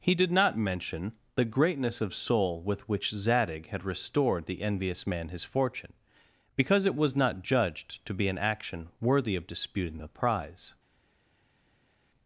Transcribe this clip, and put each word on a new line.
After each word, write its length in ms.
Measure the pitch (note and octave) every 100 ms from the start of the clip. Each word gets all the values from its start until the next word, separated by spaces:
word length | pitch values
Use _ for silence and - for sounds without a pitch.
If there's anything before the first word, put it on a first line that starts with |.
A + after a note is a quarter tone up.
He 140 | -
did 160 | F3 F3+
not 260 | F3+ G3 A2+
mention 580 | G#2 F2+ - E2 F#2+ - _
the 100 | -
greatness 560 | A#2 G#2+ E3 D3 B2 -
of 140 | G2+
soul 480 | - - A#2 F#2 E2+
with 260 | F2+ G2 -
which 220 | G2+ -
Zadig 560 | G#2+ G#2 A#2+ G2+ D#2+ D#2+
had 160 | G2
restored 640 | F#2+ F2 - D3 C3 F#2 E2
the 160 | F#2
envious 440 | G#2 G2 F#2+ F2
man 260 | - F2 E2
his 120 | F2
fortune, 500 | - C3+ B2+ - - - _ _ _ _ _
because 320 | - C3+ G3+ F#3+
it 80 |
was 220 | D3 D3+ B2
not 260 | B2+ F#2
judged 600 | - C3 F#2 D#2 - -
to 100 | -
be 140 | G2 G2
an 100 | F#2
action 520 | G#2+ G#2+ - E2+ E2 _
worthy 340 | A2+ C#3 A#2
of 140 | F#2 E2+
disputing 500 | - - G2+ E2+ D#2
the 120 | D#2
prize. 640 | - A#2+ G#2 D2+ F2 - _ _ _ _ _ _ _ _ _ _ _ _ _ _ _